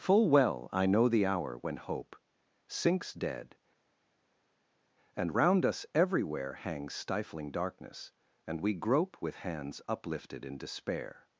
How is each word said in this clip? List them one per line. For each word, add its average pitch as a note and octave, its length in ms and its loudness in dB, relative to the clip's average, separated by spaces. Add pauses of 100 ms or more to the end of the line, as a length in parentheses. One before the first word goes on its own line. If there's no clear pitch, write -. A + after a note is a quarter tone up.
Full G3+ 300 6
well G2 400 4
I F#2+ 160 4
know A2 220 6
the G#2+ 180 4
hour D2+ 340 -2
when D#2 160 -4
hope - 380 -8 (520)
Sinks - 460 -2
dead, - 420 -6 (1600)
and F2 220 0
'round D#3 320 4
us - 260 -2
everywhere F2+ 600 0
Hangs C#2+ 420 -8
stifling E2 560 -6
darkness, - 600 -6 (360)
and E2+ 120 -4
we G2+ 140 0
grope A#2+ 480 0
With D#2+ 140 -6
hands D2+ 520 -8
uplifted D#2+ 560 -6
in C#2 140 -10
despair. D2+ 680 -8 (120)